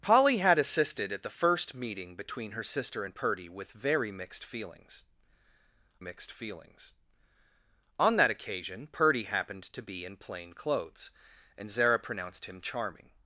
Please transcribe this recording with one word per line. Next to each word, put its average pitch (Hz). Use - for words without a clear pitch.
Polly 262
had 180
assisted 139
at 101
the 110
first 170
meeting 98
between 104
her 110
sister 120
and 95
Purdy 92
with 95
very 123
mixed 95
feelings -
mixed -
feelings. -
On 214
that 139
occasion 95
Purdy 147
happened 98
to -
be 92
in 95
plain 87
clothes, -
and 104
Zara 117
pronounced 92
him 92
charming. 107